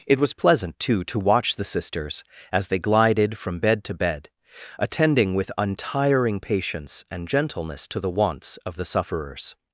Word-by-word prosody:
It 140 - +4
was 145 -3 +3
pleasant, 90 -3 +2
too, 110 -7 +2
to 110 - -3
watch 100 +1 +3
the - - -5
Sisters 75 -3 -1 0.3
as 95 +1 0
they 95 - -1
glided 110 +1 +3
from 90 -3 -6
bed 110 +1 +2
to - - -5
bed, 85 -6 -3 0.5
attending 130 -12 +3
with 95 0 -2
untiring 115 +3 +1
patience 90 - -2
and 85 -1 -9
gentleness 85 - -1
to - - -4
the 95 - -3
wants 90 -7 -1
of - - -8
the - - -6
sufferers. - - -2
100 Hz, 165 wpm, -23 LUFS, 90-115 Hz, 0.5 s, It